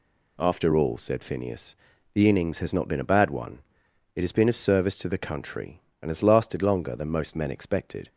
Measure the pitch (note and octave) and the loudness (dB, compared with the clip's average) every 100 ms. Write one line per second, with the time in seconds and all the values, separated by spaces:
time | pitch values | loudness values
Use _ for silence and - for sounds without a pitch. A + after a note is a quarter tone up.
0 | _ _ _ - F2 F2+ E2+ D#2 C2+ A#1 | _ _ _ -2 -2 2 2 4 2 -2
1 | - C2 - C2+ B1 A#1 - - _ _ | -6 -6 -6 -8 -8 -10 -12 -14 _ _
2 | _ G#2 G#2 G2 E2 D#2 E2+ F#2 - C#2 | _ 4 4 4 0 -4 -2 -2 -2 -4
3 | B1+ G2 F2+ C2+ A#1 - _ _ _ _ | 2 4 4 0 -10 -14 _ _ _ _
4 | _ - F2+ - A2 A#2 - G2 F#2 - | _ -6 -2 2 2 2 2 2 2 -4
5 | F2 F#2 - D2 - - G1+ - _ _ | -6 -6 -6 -8 -8 -10 -12 -16 _ _
6 | D#2 D#2+ G#2 A2 - E2 G2 F#2+ C#2+ A#1+ | -8 2 6 6 4 -2 0 0 -2 -8
7 | D2+ D#2+ D2 D#2+ D2 - - F#2+ - G1+ | -4 -2 -4 -4 -6 -6 -4 -4 -4 -12
8 | G1+ | -12